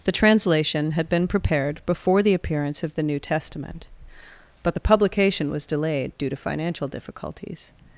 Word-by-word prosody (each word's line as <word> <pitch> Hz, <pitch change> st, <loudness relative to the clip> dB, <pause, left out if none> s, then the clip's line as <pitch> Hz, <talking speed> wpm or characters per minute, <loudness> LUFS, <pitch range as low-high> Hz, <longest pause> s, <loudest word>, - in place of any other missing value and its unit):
The 190 Hz, -, +1 dB
translation 160 Hz, -7 st, +4 dB
had 160 Hz, 0 st, -2 dB
been 175 Hz, +1 st, +1 dB
prepared 155 Hz, -7 st, -1 dB
before 185 Hz, +3 st, +2 dB
the 205 Hz, -1 st, +5 dB
appearance 150 Hz, -3 st, -3 dB
of 155 Hz, -2 st, -5 dB
the 160 Hz, -, -2 dB
New 150 Hz, -1 st, -2 dB
Testament, 155 Hz, +1 st, -6 dB, 0.8 s
but 170 Hz, -, 0 dB
the -, -, -5 dB
publication 200 Hz, -7 st, +3 dB
was 150 Hz, -, -4 dB
delayed 150 Hz, -3 st, -2 dB
due 140 Hz, -, -3 dB
to 140 Hz, -, -6 dB
financial 155 Hz, 0 st, -4 dB
difficulties. -, -, -12 dB
160 Hz, 160 wpm, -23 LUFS, 150-185 Hz, 0.8 s, the